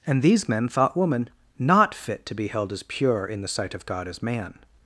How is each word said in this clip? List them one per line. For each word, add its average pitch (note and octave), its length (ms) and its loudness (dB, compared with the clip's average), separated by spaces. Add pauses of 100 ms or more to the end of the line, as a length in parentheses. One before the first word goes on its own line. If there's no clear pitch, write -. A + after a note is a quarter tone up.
And C3+ 180 2
these G3 260 4
men A2+ 180 0
thought C3 300 2
woman C3+ 320 0 (300)
not F#3+ 340 4
fit - 320 -8
to - 100 -10
be G#2 120 -4
held G#2 260 -2
as F#2+ 100 -10
pure A2+ 440 0
in G#2 140 -6
the G2 60 -6
sight - 280 -6
of F2+ 100 -12
God F2+ 220 -6
as F2 160 -10
man. A#2 340 -6 (280)